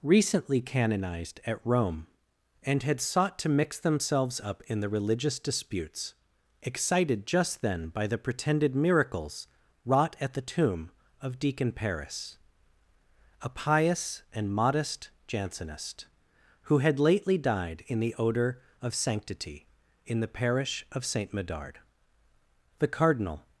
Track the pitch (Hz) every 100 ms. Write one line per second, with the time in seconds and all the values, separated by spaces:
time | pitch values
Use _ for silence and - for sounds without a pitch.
0 | 165 208 196 180 - 135 127 131 113 101
1 | 92 85 82 - - 110 113 123 101 80
2 | 80 _ _ _ _ _ - 139 127 135
3 | - 180 190 - 160 143 147 - 170 151
4 | - 143 127 123 104 98 - 110 101 107
5 | 104 113 147 127 - - - 95 78 -
6 | - _ _ _ _ _ - - - 185
7 | 165 110 101 175 175 - 117 90 82 107
8 | 107 117 - 120 - 151 147 131 165 170
9 | - 90 76 - - _ _ _ 120 131
10 | 160 - 135 - 127 - 147 85 82 _
11 | _ _ 135 127 143 131 127 123 110 80
12 | 69 - - - _ _ _ _ _ _
13 | _ _ _ _ 127 - - 156 165 175
14 | - - _ 113 101 101 120 147 143 -
15 | - _ - 107 95 - 80 76 - -
16 | - _ _ _ _ _ - 147 151 139
17 | 151 196 190 190 135 101 85 82 - 113
18 | 117 - 113 117 120 127 _ _ 123 -
19 | - 107 - 98 85 73 _ _ _ _
20 | - 117 110 - 123 127 160 - - -
21 | - 113 101 104 87 80 67 - _ _
22 | _ _ _ _ _ _ _ _ 147 -
23 | 160 131 95 76 _ _